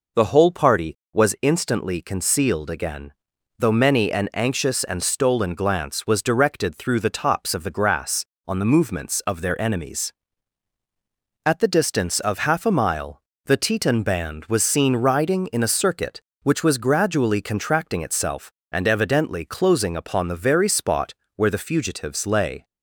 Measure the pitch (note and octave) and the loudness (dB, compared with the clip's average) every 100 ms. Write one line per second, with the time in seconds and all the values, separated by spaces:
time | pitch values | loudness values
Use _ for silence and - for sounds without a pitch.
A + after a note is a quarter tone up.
0 | _ - A2 C#3+ F3 F3 C#3+ G2+ D#2+ - | _ 0 4 6 6 4 2 4 0 -10
1 | _ G2+ A2 - C3+ E3+ - A2+ F#2 F2 | _ 2 2 2 0 0 0 -4 -2 -6
2 | - F#2+ - - C3+ E2 D2+ E2 E2+ D2 | -4 -4 -2 0 0 0 -4 -6 -6 -8
3 | C#2+ _ _ _ _ _ A#2 A2 C3+ C3 | -14 _ _ _ _ _ 2 4 4 4
4 | G#2 G2+ G2+ - B2 C3+ C#3 - - F2+ | 2 0 -2 -2 -2 0 -2 -2 -4 -4
5 | - - B2+ B2 F#2 E2+ G2 F#2 C#2+ - | -4 0 0 2 -2 0 -2 -2 -4 -8
6 | - G#2+ - A#2 C#3+ - F#2 - - A#2+ | -2 -2 0 2 2 0 -6 -4 -2 0
7 | G#2+ - C#3+ - - F#2 F2 E2 G#2 D#2+ | 0 -2 -2 -2 -2 -6 -6 -2 0 0
8 | C2+ - - _ - F#2 G#2 D3+ D3 E2 | -2 -8 -8 _ -6 -2 4 4 2 -4
9 | C2+ - - E2+ F2 F2 A2 F#2+ C2+ - | -6 -6 -4 -4 -4 -2 -2 -2 -6 -8
10 | - _ _ _ _ _ _ _ _ _ | -8 _ _ _ _ _ _ _ _ _
11 | _ _ _ _ D3+ E3 A3 F3 D3 - | _ _ _ _ -2 0 2 2 2 -2
12 | F2 - G#2 G2 D3 E3+ A3+ E3 G#2 D#2 | -2 -2 -2 -2 0 0 2 2 2 -2
13 | C#2+ - _ _ - C3+ - A3 D#3 A#2 | -8 -14 _ _ 0 0 0 0 0 0
14 | G#2+ F2+ D#2+ D#2 - A2 - D3 C#3 B2 | 0 -2 -4 -8 -2 0 2 2 2 2
15 | C3 C3+ D#3+ F#3+ F#3 A#2+ A2+ - G3 - | 2 0 0 -2 -2 -2 0 2 0 -2
16 | D2 - _ _ C#3 C#3+ E3 C3 A#2+ D3+ | -8 -8 _ _ 0 2 2 2 2 2
17 | G3 D#3+ A#2 G#2 - G#2+ - D#3 - F#2 | 2 0 2 0 -2 -6 -2 -2 -2 -6
18 | D2+ - E2 C#2 - _ _ F2+ F#2+ G#2+ | -4 -4 -4 -6 -12 _ _ -2 0 2
19 | G#2+ C#3 D#3 F2+ E2 - F#3 E3 G2 E2 | 2 2 0 -6 -8 0 2 4 2 -4
20 | - G2 F2 E2+ A2 D#3+ G3+ - - D2+ | -2 -2 -2 0 2 2 2 0 0 0
21 | C#2 - _ - G#2+ F#2+ - D#3+ A2+ - | -2 -8 _ 0 0 0 -2 -4 -4 -8
22 | D#2 - G2 G#2+ E2 C2+ _ _ | -8 -6 -2 0 -2 -6 _ _